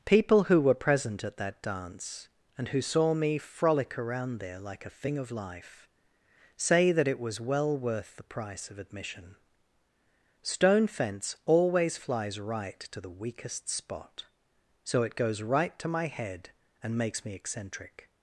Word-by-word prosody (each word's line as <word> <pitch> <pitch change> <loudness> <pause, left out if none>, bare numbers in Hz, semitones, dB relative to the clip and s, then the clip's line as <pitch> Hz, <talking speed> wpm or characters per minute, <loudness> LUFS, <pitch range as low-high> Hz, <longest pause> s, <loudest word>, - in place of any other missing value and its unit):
People 210 -1 +7
who 180 -2 +7
were 135 -4 +6
present 135 -8 +1
at 105 - -7
that 100 0 -7
dance, 95 -3 -8 0.3
and 125 - -5
who 135 -2 +1
saw 160 +4 +3
me 155 -1 +1
frolic 150 -2 +1
around 125 0 -4
there 90 -2 -10
like 100 -1 -12
a - - -14
thing 145 +1 -4
of 130 -3 -7
life, 95 -6 -11 0.7
say 175 +1 +6
that 160 -4 +3
it 135 - 0
was 115 -2 -5
well 145 +4 0
worth 115 -8 -4
the - - -17
price 105 -4 -9
of 100 - -16
admission. 100 -1 -11 1.1
Stone 205 +4 +5
fence 105 - -4
always 170 0 +4
flies 105 -5 -4
right 105 -2 -6
to 105 - -11
the 95 - -12
weakest 110 +7 -8
spot. - - -6 0.6
So 125 - +2
it 110 - -4
goes 110 -4 -1
right 135 +9 +1
to 165 - -6
my 165 0 -1
head 100 - -9 0.3
and 115 +1 -4
makes 115 -2 -2
me 105 - -8
eccentric. 95 +1 -10
120 Hz, 160 wpm, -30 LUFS, 100-150 Hz, 1.1 s, People